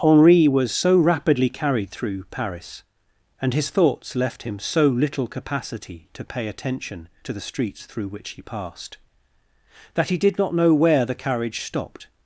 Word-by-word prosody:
Henri 155 +1 +8
was 135 -4 +2
so 180 0 +4
rapidly 150 -6 +3
carried 125 - -2
through 95 -5 -6
Paris, 100 -9 -8 0.6
and 130 -2 0
his 150 +1 0
thoughts 160 -8 +1
left 125 -1 -3
him 105 - -7
so 150 +9 +2
little 135 0 0
capacity 110 - -8
to - - -10
pay 120 -4 -6
attention 105 -7 -7 0.2
to - - -6
the - - -10
streets - - -6
through 105 -3 -7
which 100 +1 -10
he - - -16
passed, - - -10 1.0
that - - 0
he 180 - 0
did 200 +1 +2
not 195 -3 0
know 170 -1 +5
where 155 -4 +4
the 130 +1 -4
carriage 115 -4 -3
stopped. - - -8
135 Hz, 165 wpm, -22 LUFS, 115-155 Hz, 1.0 s, Henri